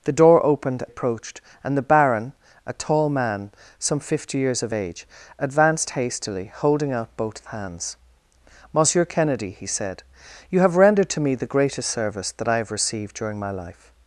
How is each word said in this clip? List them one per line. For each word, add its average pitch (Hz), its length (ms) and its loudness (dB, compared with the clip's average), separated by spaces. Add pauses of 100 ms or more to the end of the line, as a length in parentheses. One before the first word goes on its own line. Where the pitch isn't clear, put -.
The - 80 -2
door 160 320 8
opened 135 420 0
approached, - 560 -6 (220)
and 139 120 -2
the 135 140 -2
baron, 135 440 4 (340)
a 123 60 -10
tall 151 360 0
man, 110 420 -2 (280)
some 147 200 -2
fifty - 380 -4
years 131 240 -2
of 110 140 -4
age, 95 340 -6 (320)
advanced 151 520 2
hastily, 107 640 -6
holding 147 380 0
out 117 240 -6
both 110 320 -6
hands. 95 480 -10 (800)
"Monsieur 160 320 2
Kennedy," 131 460 -2
he 98 160 -14
said, 95 360 -6 (480)
"you 185 80 2
have 180 160 4
rendered 196 360 6
to 160 100 -4
me 139 140 2
the 120 180 -6
greatest 139 360 0
service 104 440 -6
that 113 160 -4
I 117 80 2
have 110 160 -4
received 104 420 -6
during 107 240 -8
my 101 120 -6
life. 90 420 -14 (140)